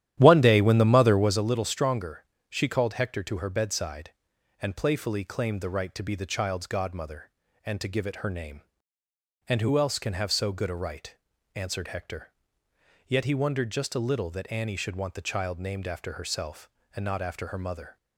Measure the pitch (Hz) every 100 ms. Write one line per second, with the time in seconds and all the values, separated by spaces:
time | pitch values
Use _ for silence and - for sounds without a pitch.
0 | _ - 135 165 120 107 104 113 110 127
1 | 117 98 104 101 107 120 104 - 135 123
2 | 87 73 _ _ _ - 143 - 120 -
3 | 123 - 92 98 98 98 107 - 82 73
4 | - _ _ _ _ _ 101 - 147 151
5 | 120 104 95 - 113 104 92 95 92 -
6 | 101 98 98 - 101 92 - 101 92 90
7 | 78 78 - _ _ _ - 101 101 104
8 | 98 - 107 87 78 73 _ _ _ _
9 | _ _ _ _ - 120 113 143 143 -
10 | 117 92 104 - 107 92 101 87 87 80
11 | - _ _ _ _ - 92 - 90 90
12 | - 82 - _ _ _ _ _ _ _
13 | _ 127 131 139 143 135 113 135 - 127
14 | 117 139 87 90 - 113 110 95 - 92
15 | 95 - - 101 92 87 92 98 90 85
16 | - 90 - - 78 - - _ _ -
17 | 101 98 92 - 87 95 92 87 76 _
18 | _